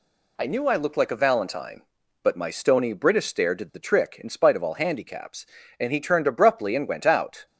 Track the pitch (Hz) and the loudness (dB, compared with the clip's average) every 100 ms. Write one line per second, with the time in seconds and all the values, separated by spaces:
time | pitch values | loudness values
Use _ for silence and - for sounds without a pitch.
0 | _ _ _ - 123 220 285 196 147 151 | _ _ _ -8 -4 -2 0 0 0 0
1 | 131 117 139 123 92 92 60 52 _ _ | 0 2 4 4 0 -6 -10 -14 _ _
2 | _ _ 104 87 85 - - 131 123 101 | _ _ -2 0 -8 -2 2 4 2 0
3 | 156 151 - - 87 92 90 87 - 196 | 2 2 -2 -2 -2 -2 -8 -12 0 0
4 | - - 113 - 160 104 85 85 170 151 | 0 -8 -14 2 2 2 -4 -4 -4 -4
5 | 87 - - - - - - _ 120 147 | -10 -14 -14 -18 -20 -20 -20 _ -4 -4
6 | 143 175 143 117 220 214 101 127 120 87 | 0 0 0 4 4 4 -4 -4 -4 0
7 | 151 151 - - - | 2 2 -2 -12 -20